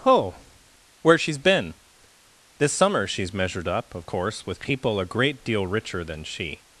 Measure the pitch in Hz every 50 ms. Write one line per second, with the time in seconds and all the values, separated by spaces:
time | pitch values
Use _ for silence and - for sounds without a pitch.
0 | - 262 262 208 117 92 - - - - - - - - _ _ _ _ _ _
1 | - 160 165 160 - - 156 139 - 185 196 165 101 80 - - - - _ _
2 | - _ _ _ _ - _ _ _ _ _ _ 143 147 - - 185 202 202 127
3 | 98 95 - - 98 87 98 98 92 90 - 95 82 87 90 110 - - - 90
4 | 82 - - 92 87 107 110 - - 98 90 - - - 139 127 - 123 107 98
5 | 92 87 - 113 127 147 143 127 - - 113 104 95 87 95 113 - - - 90
6 | 85 80 78 78 76 - - - 95 76 73 - _ _ _ _